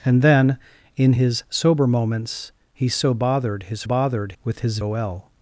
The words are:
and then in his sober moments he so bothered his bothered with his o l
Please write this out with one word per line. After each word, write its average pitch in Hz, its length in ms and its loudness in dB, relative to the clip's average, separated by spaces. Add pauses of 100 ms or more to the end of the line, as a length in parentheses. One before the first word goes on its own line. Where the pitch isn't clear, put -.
and 127 180 4
then 135 360 4 (380)
in 131 180 4
his 123 380 0
sober 151 380 2
moments 113 640 -2 (220)
he 127 160 -2
so 131 240 -2
bothered 120 500 -2
his 104 200 -10
bothered 120 500 -2 (100)
with - 180 -6
his 110 180 -2
o 104 160 -4
l 98 340 -6 (120)